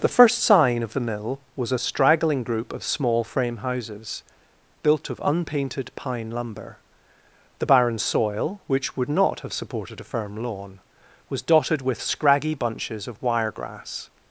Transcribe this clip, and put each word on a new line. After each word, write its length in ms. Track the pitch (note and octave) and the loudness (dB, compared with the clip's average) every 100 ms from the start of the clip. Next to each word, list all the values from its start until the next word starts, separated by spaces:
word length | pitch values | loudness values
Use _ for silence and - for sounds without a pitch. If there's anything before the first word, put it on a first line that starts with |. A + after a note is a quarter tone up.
The 60 | G3+ | 2
first 360 | - A#3+ - | 8 6 6
sign 380 | - F#3+ C3 A#2+ | 4 6 6 2
of 120 | A2+ | -2
the 60 | - | -2
mill 420 | A#2 G#2+ G#2+ C3+ _ | -2 -2 -4 -6 _
was 160 | - A#2 | -6 -2
a 60 | B2+ | -2
straggling 680 | - - C#3 D#3 D#3+ C#3 | -2 2 4 4 2 0
group 300 | A#2+ A2+ A#2 | -2 -4 -4
of 140 | B2+ - | -8 -6
small 400 | - C3 A#2 A2+ | -2 2 2 0
frame 320 | C#3 A#2+ A#2 | -2 -2 -2
houses, 640 | B2+ B2+ A2 G#2+ A2 - _ _ _ _ _ _ | -4 -4 -6 -12 -12 -14 _ _ _ _ _ _
built 280 | D3 D3+ - | 2 2 0
of 100 | A#2+ | -2
unpainted 680 | - E3 E3+ D3 C3+ C#3 B2 - | 0 0 -2 -4 -4 -6 -8 -8
pine 340 | C3 A#2+ A2+ | -6 -4 -4
lumber. 460 | A#2 A#2 G#2+ A2 G#2+ _ _ _ _ _ _ _ _ | -6 -6 -8 -12 -16 _ _ _ _ _ _ _ _
The 60 | |
barren 340 | C3 C3 A#2+ A2+ | 4 4 4 0
soil, 640 | - C#3 G#2+ G#2 C#3+ G3+ - | -2 0 0 -2 -4 -6 -2
which 280 | C3 - - | -2 -2 -4
would 140 | B2+ | -2
not 320 | D#3 F#3+ - | 2 0 -2
have 140 | A2 | -10
supported 440 | - A2+ A#2 F#2+ G#2 | -8 -6 -6 -8 -12
a 60 | |
firm 320 | - A2+ G#2 G#2 | -6 -6 -4 -6
lawn, 440 | A#2+ G2 G2 F#2+ _ _ _ _ _ | -6 -6 -10 -16 _ _ _ _ _
was 100 | C3 | -8
dotted 400 | - D#3+ C#3+ D3+ | 4 4 4 -2
with 220 | C3 A#2+ | 0 -2
scraggy 500 | - - D3 C#3 D3+ | -6 0 4 4 2
bunches 560 | D3 A#2 A2 - A2 A2 | -2 -4 -4 -8 -8 -8
of 140 | G#2+ | -4
wiregrass. 880 | B2 A#2 A2 A2 A#2 G#2 - - - _ _ | -2 0 -2 -4 -10 -10 -12 -14 -14 _ _